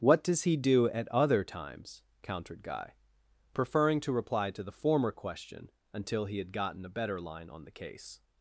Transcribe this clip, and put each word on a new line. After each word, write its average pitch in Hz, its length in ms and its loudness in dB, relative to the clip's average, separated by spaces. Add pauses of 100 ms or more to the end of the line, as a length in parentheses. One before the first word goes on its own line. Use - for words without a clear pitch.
"What 151 220 8
does 175 200 2
he 170 120 4
do 127 360 6
at 113 180 -4
other 123 340 4
times?" - 600 -12 (180)
countered 85 400 -8
Guy, 52 320 -8 (580)
preferring 151 500 2
to 139 100 -2
reply 110 400 0
to 107 100 -10
the 95 80 -8
former 147 400 2
question - 640 -10 (200)
until 107 340 -2
he 101 120 -6
had 95 160 -8
gotten 92 320 -4
a 92 40 -10
better 101 300 -4
line 82 300 -10
on 80 160 -14
the - 60 -16
case. - 500 -14 (200)